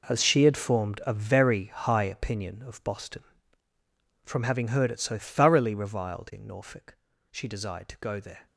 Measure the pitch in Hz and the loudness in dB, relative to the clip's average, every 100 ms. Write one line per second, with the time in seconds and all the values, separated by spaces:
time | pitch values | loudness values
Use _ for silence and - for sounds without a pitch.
0 | - 120 - 143 147 139 - 117 104 101 | -2 0 4 6 6 4 0 0 0 -4
1 | - 107 107 135 131 104 95 - - 113 | -4 -4 2 4 6 2 -4 -6 0 2
2 | 98 95 - 110 90 98 123 - - 98 | 0 -4 -4 -4 -6 -10 -14 -8 -8 -6
3 | - - _ _ _ _ _ _ _ _ | -10 -16 _ _ _ _ _ _ _ _
4 | _ _ - 135 120 123 113 135 127 - | _ _ -6 -4 -2 -2 0 0 0 -2
5 | - 107 - - 151 165 117 104 101 107 | -6 -6 -6 4 6 6 4 -2 -6 -6
6 | 92 87 - 101 104 95 - - - _ | -6 -8 -12 -14 -12 -14 -14 -18 -20 _
7 | _ _ _ - 117 104 104 87 - - | _ _ _ -10 -10 -8 -8 -8 -12 -10
8 | 110 104 90 - _ | -8 -6 -10 -20 _